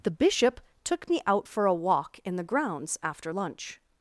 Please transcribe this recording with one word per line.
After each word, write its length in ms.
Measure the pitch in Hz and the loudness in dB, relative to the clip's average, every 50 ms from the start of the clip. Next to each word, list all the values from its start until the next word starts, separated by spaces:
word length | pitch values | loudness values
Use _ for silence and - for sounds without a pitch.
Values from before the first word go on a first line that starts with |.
| - | -2
The 60 | 202 | -4
Bishop 520 | 160 _ 277 381 403 - 240 247 240 - - _ _ _ _ | 0 _ 2 2 4 4 2 2 2 -2 -20 _ _ _ _
took 240 | - 349 339 - | -4 -4 -4 0
me 140 | - 339 - - | -2 -2 0 2
out 200 | 196 196 208 - | 2 0 0 0
for 200 | - - 220 202 | -4 -2 2 2
a 80 | 196 180 | 2 2
walk 460 | 170 165 185 180 143 151 - - - _ | 2 2 2 2 2 2 -4 -16 -12 _
in 120 | 190 180 | -6 -6
the 80 | 180 175 | -4 -4
grounds 520 | 165 220 277 302 233 165 143 151 - - - | -2 -2 -2 0 -2 -4 -6 -6 -8 -8 -6
after 300 | - 160 151 - - 160 | -6 -8 -8 -6 -8 -6
lunch. 500 | 160 196 196 170 - - - - - _ _ _ _ _ | -4 -4 -4 -6 -6 -10 -14 -14 -14 _ _ _ _ _